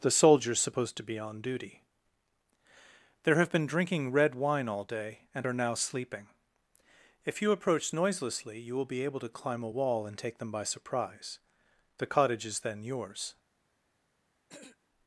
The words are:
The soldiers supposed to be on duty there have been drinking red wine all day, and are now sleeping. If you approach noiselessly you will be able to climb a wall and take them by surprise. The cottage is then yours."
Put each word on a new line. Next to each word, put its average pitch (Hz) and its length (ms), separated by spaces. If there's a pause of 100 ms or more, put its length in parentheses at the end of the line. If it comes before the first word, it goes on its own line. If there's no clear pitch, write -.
The 131 100
soldiers 123 480
supposed - 380
to 113 60
be 110 140
on 107 240
duty 123 400 (1400)
there 156 120
have 170 160
been 160 160
drinking 156 440
red 147 220
wine 139 340
all 101 160
day, 110 360 (140)
and 131 140
are 127 80
now 120 200
sleeping. 113 540 (1000)
If - 160
you 214 100
approach 185 420
noiselessly 147 640
you 120 160
will 135 100
be 127 180
able 135 160
to 120 100
climb 120 340
a 110 60
wall 117 380
and 104 140
take 117 180
them 117 140
by 104 140
surprise. - 760 (580)
The 131 100
cottage 120 380
is 107 140
then 107 240
yours." 113 520 (1700)